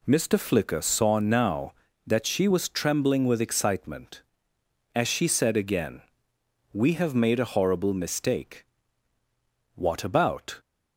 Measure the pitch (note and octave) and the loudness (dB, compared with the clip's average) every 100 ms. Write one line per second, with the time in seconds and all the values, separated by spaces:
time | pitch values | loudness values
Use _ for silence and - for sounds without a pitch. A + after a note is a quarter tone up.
0 | - D3+ - G#3 - A#2+ - D#2+ - - | 2 0 2 -2 2 2 2 -4 -2 0
1 | G#2+ G#2+ G#2 A#2 A2+ D2 C#2 _ _ _ | 2 2 2 2 2 -2 -8 _ _ _
2 | - A2 - - G3 F3+ - - D3+ D3 | -2 0 0 0 2 2 0 -4 0 2
3 | C3+ C3+ B2+ A#2 A2 - G#2+ F#2+ - C2+ | 2 2 2 0 0 0 0 -2 -6 -14
4 | B1+ - _ _ _ _ _ _ _ A#2+ | -14 -20 _ _ _ _ _ _ _ -4
5 | A#2+ - E3+ - A#2 G#2+ G2 F#2 D2 B1+ | -2 -2 -2 0 2 0 0 -4 -4 -12
6 | _ _ _ _ _ _ _ G2+ C3 E3+ | _ _ _ _ _ _ _ 0 0 2
7 | F3 B2 A2+ A#2+ A#2+ G#2 F#2+ F2+ G2 F#2+ | 0 2 2 2 0 2 2 2 0 -2
8 | F#2 - - F#2+ - - _ _ _ _ | -4 -4 -2 -4 -6 -18 _ _ _ _
9 | _ _ _ _ _ _ _ - F2 E2 | _ _ _ _ _ _ _ -2 -2 -2
10 | G2 C#3 D#3+ C#2 - - _ _ _ | -2 0 0 -2 -12 -16 _ _ _